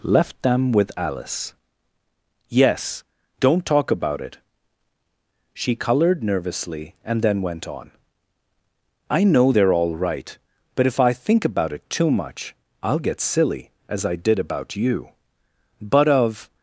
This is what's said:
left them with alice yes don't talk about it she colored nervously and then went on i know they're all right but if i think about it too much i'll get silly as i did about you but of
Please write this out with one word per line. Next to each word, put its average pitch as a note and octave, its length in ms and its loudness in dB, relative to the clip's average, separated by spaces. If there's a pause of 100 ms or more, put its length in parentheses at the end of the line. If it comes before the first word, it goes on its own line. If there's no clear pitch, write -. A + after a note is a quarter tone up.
left A2+ 380 0
them B2+ 300 0
with G#2 260 2
alice D2 560 -8 (960)
yes B2 540 0 (360)
don't D#3+ 280 2
talk C#3+ 240 2
about D#2+ 280 -2
it C2 200 -12 (1120)
she - 220 -4
colored D3 480 0
nervously F2 720 -4 (100)
and A2+ 160 -2
then G2+ 220 2
went E2+ 240 -6
on D2 240 -12 (1200)
i E3 120 2
know C3+ 280 6
they're G2+ 240 4
all E2+ 240 0
right E2+ 420 -6 (380)
but B2+ 100 2
if C3 140 0
i B2 120 4
think A3 300 0
about F2+ 300 -2
it - 160 -14
too E3 220 0
much E2+ 440 -4 (260)
i'll C3+ 200 -2
get G#2 180 -4
silly F#2+ 520 -2 (180)
as G2+ 160 -4
i F2+ 100 0
did F#2+ 240 2
about D#2 380 -6
you G#2+ 320 -2 (720)
but C#3+ 260 2
of A#2+ 420 0 (140)